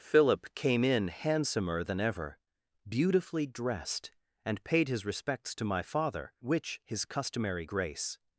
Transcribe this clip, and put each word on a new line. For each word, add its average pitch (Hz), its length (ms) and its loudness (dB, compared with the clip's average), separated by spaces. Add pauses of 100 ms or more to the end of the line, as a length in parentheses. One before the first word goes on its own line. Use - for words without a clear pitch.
Philip 135 540 4
came 123 280 2
in 123 240 4
handsomer 101 760 0
than 95 180 -2
ever, 90 360 -2 (520)
beautifully 165 560 2
dressed 120 680 -4 (320)
and 110 200 -2
paid 165 260 2
his 113 160 -2
respects - 500 -4
to - 80 -4
my 98 180 0
father 98 580 -4
which 143 440 -4
his - 220 -6
customary 104 600 -4
grace. 82 540 -4 (200)